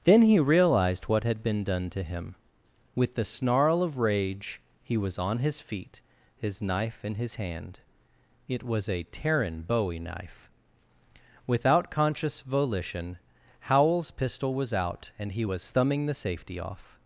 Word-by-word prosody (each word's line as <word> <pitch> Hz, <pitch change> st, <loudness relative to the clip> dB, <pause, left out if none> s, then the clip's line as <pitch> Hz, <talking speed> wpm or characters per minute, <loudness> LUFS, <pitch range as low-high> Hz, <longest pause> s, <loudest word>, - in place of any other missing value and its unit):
Then 210 Hz, +6 st, +10 dB
he 220 Hz, -3 st, +8 dB
realized 145 Hz, -, +5 dB
what 110 Hz, 0 st, +2 dB
had 115 Hz, -1 st, -1 dB
been 105 Hz, -3 st, 0 dB
done 90 Hz, -2 st, -2 dB
to 95 Hz, -, -4 dB
him. 85 Hz, 0 st, -8 dB, 0.6 s
With 125 Hz, 0 st, +1 dB
the 115 Hz, -, -1 dB
snarl 130 Hz, -, +3 dB
of 155 Hz, -8 st, -3 dB
rage, 100 Hz, -3 st, -1 dB, 0.2 s
he 115 Hz, -, -2 dB
was 95 Hz, -4 st, -3 dB
on 105 Hz, +6 st, -1 dB
his 150 Hz, +3 st, 0 dB
feet, 100 Hz, -4 st, -10 dB, 0.3 s
his 100 Hz, -2 st, -5 dB
knife 105 Hz, +3 st, -3 dB
in 105 Hz, +1 st, -4 dB
his 120 Hz, +1 st, -4 dB
hand. 85 Hz, -6 st, -8 dB, 0.7 s
It 125 Hz, -2 st, -4 dB
was 110 Hz, -4 st, -2 dB
a 90 Hz, -3 st, -2 dB
Terran 125 Hz, -, -1 dB
bowie 90 Hz, -2 st, -1 dB
knife. 85 Hz, +1 st, -11 dB, 1.0 s
Without 130 Hz, +8 st, +3 dB
conscious 150 Hz, 0 st, 0 dB
volition, 95 Hz, -10 st, -2 dB, 0.5 s
Howell's 155 Hz, +3 st, +4 dB
pistol 130 Hz, +1 st, -2 dB
was 135 Hz, -3 st, -2 dB
out 90 Hz, -3 st, -3 dB
and 105 Hz, -1 st, -6 dB
he 115 Hz, +3 st, -2 dB
was 95 Hz, -4 st, -3 dB
thumbing 140 Hz, +3 st, +2 dB
the 145 Hz, -1 st, -1 dB
safety 90 Hz, -6 st, -5 dB
off. 85 Hz, -1 st, -11 dB
115 Hz, 155 wpm, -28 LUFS, 95-140 Hz, 1.0 s, Then